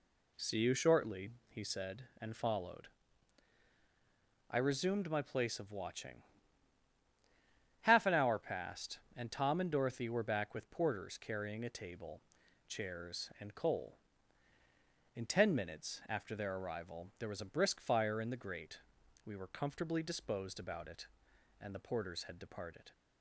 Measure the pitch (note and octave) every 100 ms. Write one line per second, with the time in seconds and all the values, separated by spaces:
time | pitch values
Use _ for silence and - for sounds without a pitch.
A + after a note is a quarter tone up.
0 | _ _ _ - - A2 A#2 B2 E3 D#3+
1 | A2+ F#2+ G2 A#2+ _ - G#2 G#2 F#2+ G#2
2 | B2+ - A2+ A2 A#2+ G#2 F2 E2+ - _
3 | _ _ _ _ _ _ _ _ _ _
4 | _ _ _ _ _ A#2 C3+ C3+ F#3 G3+
5 | E3 D3+ C3+ C3+ A#2 - G2+ G2+ F2 -
6 | - A#1+ - - _ _ _ _ _ _
7 | _ _ _ _ _ _ _ _ - A3+
8 | G3+ E3 C3 G#2+ - F#2+ F2+ - - -
9 | - - A#2+ - C#3 E3+ F3+ D3 C3 -
10 | A#2 A#2 A2 G#2 G#2 A2+ - - E3 G#2
11 | E2+ - - G#2+ G#2 G#2+ A#2+ - F#2+ F2
12 | D#2+ D#2 _ _ _ _ _ - G2 F2
13 | F2 F2 - - G#2 - E3+ G#2 B1+ -
14 | _ _ _ _ _ _ _ _ _ _
15 | _ - A#2 F3 G#3+ C#3 E2+ D#2+ - -
16 | - G#2 - G#2+ G2+ F#2+ F#2 E2 E2+ E2+
17 | F2+ _ A2 G2+ G2 D3+ F#3+ - - A#2
18 | G#2+ A2 A2+ B2 G2 F2 D#2 - - _
19 | - - - G2+ F#2 - C#3+ - E3 E3
20 | D#3+ E3+ - G2+ F#2+ - F#2+ E2+ E2 -
21 | - _ _ - _ _ G#2 G2 - A#2+
22 | F#2+ E2 - F2+ - - F2 E2 - _
23 | _ _